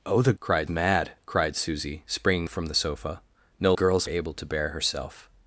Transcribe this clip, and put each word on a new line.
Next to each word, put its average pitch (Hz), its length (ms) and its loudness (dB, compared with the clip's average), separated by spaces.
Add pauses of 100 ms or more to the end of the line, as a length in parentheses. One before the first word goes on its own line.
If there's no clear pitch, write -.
"Oh, 101 160 4
the 123 180 4
cried 80 300 0
mad!" 85 420 2 (140)
cried 78 300 0
Susie, 73 520 -6
springing 87 420 0
from 82 200 -6
the 78 80 -8
sofa, 78 480 -4 (380)
no 92 160 6
girl's 92 380 4
able 80 280 -2
to - 120 -10
bear 76 240 -2
herself. - 600 -6 (160)